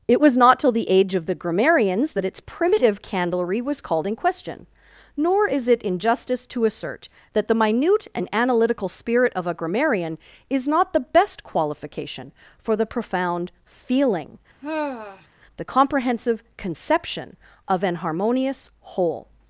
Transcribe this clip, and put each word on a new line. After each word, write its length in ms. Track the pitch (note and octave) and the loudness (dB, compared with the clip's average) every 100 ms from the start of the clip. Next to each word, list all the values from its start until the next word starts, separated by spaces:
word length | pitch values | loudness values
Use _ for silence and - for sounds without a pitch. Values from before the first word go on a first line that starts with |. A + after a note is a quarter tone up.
| - | 4
It 140 | A#3 | 6
was 180 | D4 B3 | 6 8
not 220 | B3 - | 6 6
till 120 | C4+ | 2
the 180 | A3+ - | 0 4
age 260 | F#3 F#3+ | 4 4
of 120 | F3+ D#3+ | 0 -2
the 80 | |
grammarians 760 | D#3+ F3 E3+ C#4 E4 G3+ F#3 D4+ | -4 -2 2 2 4 2 0 0
that 120 | - | -2
its 160 | F#3 - | -4 -6
primitive 600 | - - F4 G4 A#3+ G3+ | -12 -4 0 4 2 0
candlery 640 | - F#3+ F3 F3+ F3 G#3+ | -6 -4 -2 -2 -2 -4
was 180 | B3 D4 | -4 -6
called 260 | - D#3+ F3 | -2 -2 -2
in 80 | |
question; 520 | A3+ F4 F4+ - - - _ _ - - - | -2 -2 -2 -8 -14 -18 _ _ -20 -14 -4
nor 320 | D#4+ G4 G#4 | 0 2 0
is 180 | C#4+ A#3+ | 0 2
it 160 | A#3+ | 2
injustice 640 | G#3 F3+ A3 A#3 - B3+ - | 0 -2 0 0 -2 -4 -4
to 160 | B3 | -2
assert, 460 | A3 - D#3 A#2 - _ _ | 0 0 -6 -10 -18 _ _
that 160 | G#3+ G#3 | -4 0
the 60 | |
minute 520 | A3+ G#3+ A3+ D#4 G#4 - | 0 2 2 2 0 0
and 140 | - F3+ | -8 -4
analytical 600 | G#3 B3+ A#3 A3+ A#3 F#3 | -2 0 2 0 -2 -2
spirit 420 | - - A#3 B3 | -2 0 0 2
of 120 | F#3 F3 | 0 -4
a 80 | |
grammarian 640 | E3 E3 G#3 D#4 G#3 E3 D#3+ - - _ | -4 -4 -2 0 0 -4 -10 -14 -20 _
is 180 | C4+ B3+ | -2 0
not 240 | D#4 F#4 | 0 2
the 80 | D#4 | -2
best 440 | B3 E4 G4+ - | 2 2 2 -4
qualification 880 | - F3+ D#3 D3 D3+ - C#3+ - C3 _ - _ | -4 -2 -2 -4 -10 -10 -10 -10 -14 _ -20 _
for 180 | - G#3+ | -4 -2
the 80 | |
profound 680 | A3 B3 - F3+ F3+ F3 F3 _ | -2 -4 -4 -2 -2 -2 -6 _
feeling, 760 | _ - - B3+ C#4 F3 - - _ _ C#4+ D#4 D4 A#3+ G#3+ F#3+ - _ _ - | _ -20 -2 2 2 0 -6 -20 _ _ -8 -6 -6 -8 -14 -20 -20 _ _ -16
the 80 | |
comprehensive 800 | D#3+ C4 C#4 C#4+ B3 A#3 A#3+ A3+ _ - | -2 2 2 2 0 -2 -2 -2 _ -10
conception 800 | F3+ D#3 - D#4+ - - B2+ - - _ - | -6 -2 0 0 0 -8 -10 -20 -20 _ -2
of 140 | F#3 | 0
an 140 | F#3 E3+ | 0 -2
harmonious 720 | F3 D#3+ G#3+ B3+ C4 C4+ - _ | -4 -2 0 0 0 -2 -4 _
whole. 460 | - - F3 A#2+ - _ | -10 -2 0 -2 -10 _